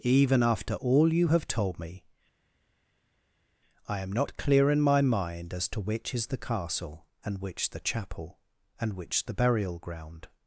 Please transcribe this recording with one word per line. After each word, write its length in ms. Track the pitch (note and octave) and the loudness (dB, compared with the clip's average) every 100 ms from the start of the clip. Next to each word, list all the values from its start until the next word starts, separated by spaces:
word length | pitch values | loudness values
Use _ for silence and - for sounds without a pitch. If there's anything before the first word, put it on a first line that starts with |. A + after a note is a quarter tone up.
Even 380 | B2 C3+ C3+ B2+ | 4 4 6 4
after 340 | A#2+ A2 - | 4 0 -2
all 400 | A2 B2 C3+ D#3+ | -4 2 4 4
you 160 | E3 E3+ | 4 2
have 200 | E3 - | 2 0
told 320 | - G2 F2 | -2 -2 -2
me, 260 | E2 F2+ _ _ _ _ _ _ _ _ _ _ _ _ _ _ _ _ _ _ - | -10 -10 _ _ _ _ _ _ _ _ _ _ _ _ _ _ _ _ _ _ -6
I 120 | G2+ | -6
am 120 | F#2+ | -2
not 240 | G#2 C#3+ - | -2 -2 -2
clear 320 | - C#3 C#3 | 4 4 6
in 120 | D3 | 4
my 200 | D3 C#3+ | 4 4
mind 520 | C#3 G#2+ F2 E2+ E2+ | 4 2 0 -6 -6
as 140 | F#2 - | -6 -4
to 100 | G#2+ | -4
which 320 | G2 A2 - | -4 -4 -4
is 140 | B2 - | -6 -4
the 120 | C3+ | -6
castle 680 | - A2 E2+ - D#2+ D#2 _ _ | -4 -4 -4 -6 -8 -12 _ _
and 160 | G#2+ G2 | -6 -4
which 300 | F#2+ - - | -6 -6 -6
the 100 | - | -4
chapel, 580 | - A#2 G2 - D#2+ - _ _ _ _ | -4 -6 -6 -8 -10 -14 _ _ _ _
and 140 | A2 | -4
which 320 | F#2 E2 - | -4 -4 -4
the 80 | - | -4
burial 440 | G2 B2 A2+ F#2+ E2+ | 2 2 2 0 -4
ground. 520 | - E2 D#2+ E2 - _ | -8 -10 -10 -14 -18 _